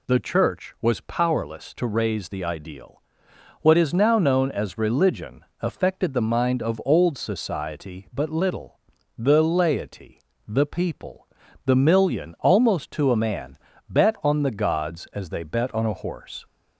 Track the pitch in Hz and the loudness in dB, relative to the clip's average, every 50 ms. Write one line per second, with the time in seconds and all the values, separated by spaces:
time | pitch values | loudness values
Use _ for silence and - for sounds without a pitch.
0 | _ - 127 123 - - - 185 185 104 90 - - - - _ - 117 113 - | _ 0 0 0 0 0 0 2 2 2 0 -4 -14 -20 -12 _ 0 0 0 0
1 | _ - - - 170 170 156 117 82 73 78 80 - - - - 131 117 104 113 | _ -10 -2 0 0 0 0 -2 -2 -6 -10 -14 -14 -18 -8 -6 -4 -2 0 0
2 | 113 113 110 107 95 - 101 95 87 85 87 80 76 78 73 65 58 - - _ | 0 0 -2 -4 -6 -8 -8 -6 -4 -4 -4 -6 -8 -12 -12 -12 -14 -18 -20 _
3 | _ _ _ _ _ _ _ - - - - _ - 156 160 170 170 139 165 180 | _ _ _ _ _ _ _ -20 -20 -20 -20 _ 4 4 6 6 4 2 2 2
4 | 208 226 233 220 175 143 131 131 131 139 - 101 107 95 - - 110 107 117 139 | 2 4 4 4 4 4 4 2 2 0 -2 -4 -4 -4 -2 -2 0 0 2 2
5 | 185 190 127 90 82 65 64 69 _ _ _ _ - 113 - _ - 185 - _ | 2 2 0 -2 -10 -12 -14 -18 _ _ _ _ -6 -6 -4 _ -2 -2 0 _
6 | 185 156 127 127 110 110 117 117 123 123 127 123 113 117 113 113 - 135 151 170 | -4 -2 0 -2 0 2 2 0 2 0 0 -2 -2 -4 -4 -4 0 2 4 4
7 | 180 175 143 - - - 98 - - - 87 78 76 78 76 - - 98 90 92 | 4 2 0 -4 -8 -8 -6 -6 -6 -6 -6 -4 -4 -6 -8 -10 -12 -12 -12 -12
8 | - - - 127 151 147 156 160 185 190 135 85 69 64 _ _ _ _ _ _ | -14 -10 -4 -4 -4 -2 -2 -2 -2 -2 -4 -6 -12 -14 _ _ _ _ _ _
9 | _ _ _ - 113 135 147 156 160 160 170 180 180 165 135 98 76 67 - - | _ _ _ -2 2 4 4 6 4 4 2 2 2 2 0 -2 -4 -8 -14 -20
10 | - - - _ _ _ _ _ _ - 107 123 151 147 - 170 180 180 - _ | -20 -20 -20 _ _ _ _ _ _ -2 0 0 0 0 0 -2 -2 -2 -4 _
11 | - - - - _ _ _ _ _ - _ - _ 131 131 127 135 151 180 190 | -14 -16 -16 -16 _ _ _ _ _ -20 _ -4 _ 2 4 4 4 4 4 4
12 | 196 180 127 90 73 80 85 _ - 135 170 226 254 233 196 160 - _ - - | 4 2 0 -4 -6 -8 -10 _ 4 4 4 6 4 4 2 0 -4 _ -4 0
13 | 147 135 120 110 113 110 101 76 65 65 73 _ _ _ _ - _ - 95 131 | 2 2 2 2 2 0 -2 -4 -8 -12 -16 _ _ _ _ -20 _ -2 2 2
14 | 170 220 220 - - 147 147 151 143 135 113 101 107 87 80 78 78 80 87 85 | 2 2 2 0 -2 0 0 2 0 -2 -2 0 0 0 0 0 -2 -4 -8 -10
15 | - - - 104 98 78 92 85 82 78 - 117 117 - - 113 113 110 101 - | -16 -10 -8 -8 -6 -4 -6 -6 -6 -4 -4 -4 -2 -2 -2 -2 -2 -2 -2 -4
16 | - 92 69 60 - - - - - _ _ _ _ _ _ | -6 -8 -8 -8 -14 -16 -18 -18 -18 _ _ _ _ _ _